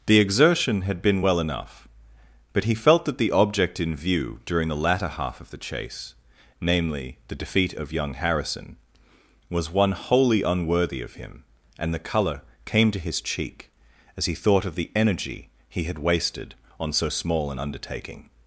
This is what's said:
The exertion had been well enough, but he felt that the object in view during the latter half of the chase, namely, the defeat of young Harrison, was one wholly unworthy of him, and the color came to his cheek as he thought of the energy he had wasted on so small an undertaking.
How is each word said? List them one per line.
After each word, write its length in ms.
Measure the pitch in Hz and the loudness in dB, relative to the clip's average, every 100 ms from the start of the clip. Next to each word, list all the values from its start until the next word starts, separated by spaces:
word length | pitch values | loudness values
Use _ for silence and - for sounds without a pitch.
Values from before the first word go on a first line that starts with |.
| - | 6
The 120 | 107 | 6
exertion 640 | 98 101 160 170 - 101 | 6 6 4 4 0 -2
had 200 | 95 90 | -2 0
been 200 | 104 95 | 2 4
well 220 | 95 87 | 2 2
enough, 440 | 80 62 - - - - - - - - _ | 0 -4 -10 -20 -20 -20 -20 -20 -20 -20 _
but 100 | 98 | -2
he 100 | 101 | 0
felt 300 | 113 151 170 | 4 6 6
that 140 | 156 127 | 2 -2
the 140 | 110 | 2
object 500 | 90 107 101 90 - | 4 4 4 0 0
in 140 | 82 | -4
view 440 | 76 85 87 62 57 | -2 0 0 0 -8
during 240 | - 85 80 | -2 0 0
the 140 | 73 | 0
latter 260 | 80 92 90 | 0 0 -2
half 320 | 76 65 - | -4 -6 -8
of 100 | - | -16
the 60 | - | -14
chase, 560 | - 57 55 - - _ _ _ - _ | -10 -8 -10 -12 -16 _ _ _ -20 _
namely, 560 | 87 87 82 73 64 - - | 0 0 0 -4 -8 -14 -14
the 80 | |
defeat 380 | 71 - 98 90 | -10 -2 0 0
of 180 | - 73 | -2 -6
young 220 | 78 73 | -4 -4
Harrison, 640 | 65 82 80 69 - - - _ _ _ _ _ _ _ | -4 -2 -2 -2 -10 -12 -20 _ _ _ _ _ _ _
was 200 | 85 80 | -4 0
one 220 | 92 98 | 2 2
wholly 500 | 92 - 127 131 110 | 2 2 4 4 2
unworthy 600 | 80 90 82 85 87 67 | 2 0 2 0 0 -4
of 140 | 57 | -10
him, 280 | - 53 - _ _ _ - | -12 -14 -16 _ _ _ -8
and 160 | 82 | -4
the 60 | 82 | -4
color 440 | - 110 92 71 - _ | -2 0 0 -4 -12 _
came 280 | - 110 110 | 0 2 4
to 80 | 101 | 2
his 200 | 82 - | -6 -6
cheek 520 | - - 69 - - _ _ _ _ | -6 -6 -6 -8 -20 _ _ _ _
as 100 | - | -6
he 100 | 87 | -4
thought 300 | 80 107 98 | 0 4 4
of 100 | 90 | 2
the 140 | 80 82 | -4 -2
energy 540 | 107 110 90 - 53 - _ _ | 2 2 2 -4 -10 -16 _ _
he 160 | 92 | -6
had 160 | 80 78 | -4 -2
wasted 560 | 80 87 - - - - _ _ | 0 0 0 -6 -14 -16 _ _
on 140 | 78 | -4
so 160 | 73 78 | -2 -2
small 420 | - 85 82 73 | -2 -2 -2 -2
an 80 | 67 | -4
undertaking. 720 | 71 71 - 60 - - - _ | -6 -8 -10 -10 -10 -16 -20 _